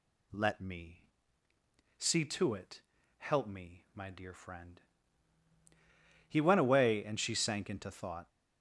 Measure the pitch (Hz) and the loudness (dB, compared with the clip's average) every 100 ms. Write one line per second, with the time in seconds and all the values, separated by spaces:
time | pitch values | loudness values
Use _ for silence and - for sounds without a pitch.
0 | _ _ _ 98 107 - 95 87 82 87 | _ _ _ -2 0 0 -8 -8 -12 -18
1 | _ _ _ _ _ _ _ _ _ _ | _ _ _ _ _ _ _ _ _ _
2 | - 170 151 - 165 98 - - _ _ | 0 0 0 0 0 0 -8 -20 _ _
3 | _ _ - 143 107 95 87 87 _ 101 | _ _ 0 0 0 -10 -12 -18 _ -12
4 | 95 92 92 90 - 87 87 87 _ _ | -12 -12 -14 -14 -14 -14 -16 -20 _ _
5 | _ _ _ _ _ _ _ _ _ _ | _ _ _ _ _ _ _ _ _ _
6 | _ - _ 156 151 202 127 135 120 107 | _ -20 _ 2 6 6 6 6 6 4
7 | 104 107 - 110 - 104 95 98 101 - | -2 -4 -2 0 0 -2 -4 -8 -8 -8
8 | 98 85 85 _ _ _ | -8 -8 -12 _ _ _